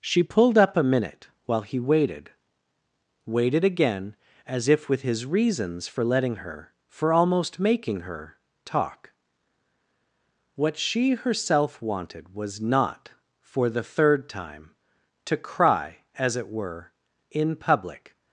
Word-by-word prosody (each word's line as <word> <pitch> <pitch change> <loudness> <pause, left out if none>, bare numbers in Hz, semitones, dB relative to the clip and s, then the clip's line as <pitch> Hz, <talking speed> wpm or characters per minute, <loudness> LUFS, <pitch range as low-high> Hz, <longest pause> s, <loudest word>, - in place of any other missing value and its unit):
She 175 - +3
pulled 225 +7 +4
up 195 -2 +7
a 165 - +4
minute 130 -7 0 0.2
while 115 -2 0
he 110 +5 -5
waited 140 - +1 1.0
waited 125 +8 +1
again 120 - +1 0.3
as 125 0 -4
if 150 0 +4
with 135 -1 0
his 120 -2 -2
reasons 155 - -1
for 120 - -4
letting 125 -1 +1
her, 85 -6 -13
for 155 - -1
almost 175 0 +2
making 210 - 0
her, 85 -4 -12 0.3
talk. - - -4 1.4
What 155 +2 -1
she 235 +10 +1
herself 220 - 0
wanted 95 -4 -8
was 105 0 -7
not, 130 +5 0 0.3
for 125 -3 -1
the 120 0 -3
third 150 -1 +3
time, 80 - -13 0.5
to - - -1
cry, - - +1 0.2
as 125 -2 0
it 125 - -6
were, 90 -6 -8 0.4
in 155 +1 -1
public. 90 - -1
130 Hz, 130 wpm, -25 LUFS, 105-160 Hz, 1.4 s, up